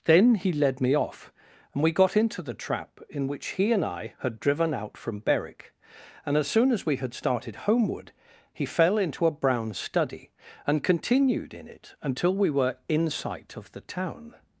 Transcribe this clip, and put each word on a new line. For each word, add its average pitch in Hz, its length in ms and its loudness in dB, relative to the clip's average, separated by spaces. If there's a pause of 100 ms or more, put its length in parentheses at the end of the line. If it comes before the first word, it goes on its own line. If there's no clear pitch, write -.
Then 208 300 6
he 185 160 -2
led 143 300 0
me 131 140 2
off, - 360 -4 (420)
and 143 100 0
we 165 80 4
got 185 260 4
into 220 240 0
the 139 140 -8
trap - 520 -6
in 139 200 -4
which 139 220 -8
he 208 220 0
and 196 140 2
I 92 340 -6
had 113 200 -4
driven 151 340 0
out 107 240 -6
from 104 220 -6
Berwick, 104 540 -2 (520)
and 143 120 2
as 147 100 0
soon 254 240 4
as 220 140 -2
we 147 120 0
had 127 160 -6
started - 540 -4
homeward 180 440 0 (420)
he 147 120 -2
fell 180 320 2
into 170 300 0
a 151 100 0
brown 117 380 0
study - 560 -4 (360)
and 151 160 2
continued 196 680 2
in 82 140 -12
it - 340 -18
until 160 340 0
we 196 140 2
were 131 280 0 (120)
in 160 220 2
sight - 440 -8
of 104 180 -12
the 101 80 -12
town. 87 540 -8 (240)